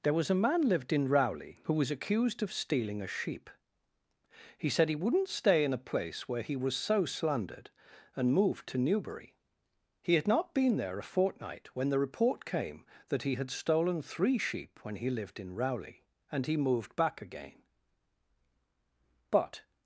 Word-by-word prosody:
There 150 - +3
was 165 +3 +1
a - - +5
man 280 - +3
lived 175 - +2
in 145 -3 +3
Rowley, 135 -4 +1
who 155 - 0
was 150 -2 +1
accused 215 - 0
of 210 - -2
stealing 105 -8 -1
a 95 - -6
sheep. - - -5 1.1
He - - -1
said 160 -1 +4
he 155 - +1
wouldn't 255 - +1
stay 180 -8 +4
in 140 -2 +1
a 130 0 -6
place 85 - -4
where 120 -2 -2
he 140 +6 -4
was 130 0 -1
so 200 +8 +2
slandered, 140 - -3 0.5
and 125 0 +2
moved 195 +4 +2
to 130 - -2
Newbury. 190 +12 -1 0.7
He 175 -2 +4
had 155 - +1
not 335 - +2
been 260 -4 +4
there - - -3
a - - -7
fortnight 190 +1 -2
when 130 +2 0
the 135 -1 +2
report 230 - +1
came - - -4 0.2
that - - 0
he 135 -2 -1
had 130 0 -5
stolen 165 +3 +1
three 225 - +1
sheep - - -5
when 105 - -7
he 120 +6 -2
lived 110 -4 -6
in 90 -2 -9
Rowley, 125 -1 -4 0.3
and 135 -2 -2
he 155 0 +1
moved 125 -7 0
back - - +1
again." - - -13 1.7
"But - - +2
150 Hz, 180 wpm, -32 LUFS, 130-195 Hz, 1.7 s, a